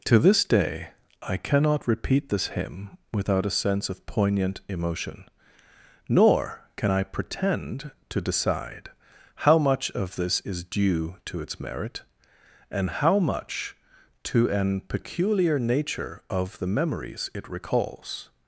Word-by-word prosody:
To 115 - +8
this 200 - +7
day, 100 -8 +1 0.3
I 95 - -3
cannot 145 +8 +2
repeat 135 +5 +1
this 100 -2 +1
hymn 100 +3 -7 0.2
without 100 -2 +1
a 100 - -1
sense 100 +1 +1
of 95 - -8
poignant 100 -2 0
emotion, 85 -3 -5 0.8
nor - - +4
can 100 - 0
I 95 0 +3
pretend 150 - -3 0.2
to - - -2
decide - - -1 0.5
how 155 +2 +6
much 135 -3 +2
of 95 0 -4
this 90 0 +1
is 90 -3 -5
due 90 -3 0
to - - -5
its - - -7
merit - - -6 0.7
and 95 -2 -1
how 165 - +4
much 180 - -2 0.5
to 120 0 +3
an 95 -1 0
peculiar 175 - 0
nature 130 +5 -2
of 95 +2 -3
the 90 - -3
memories 145 - -2
it - - -8
recalls. - - -3
100 Hz, 135 wpm, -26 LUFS, 95-145 Hz, 0.8 s, To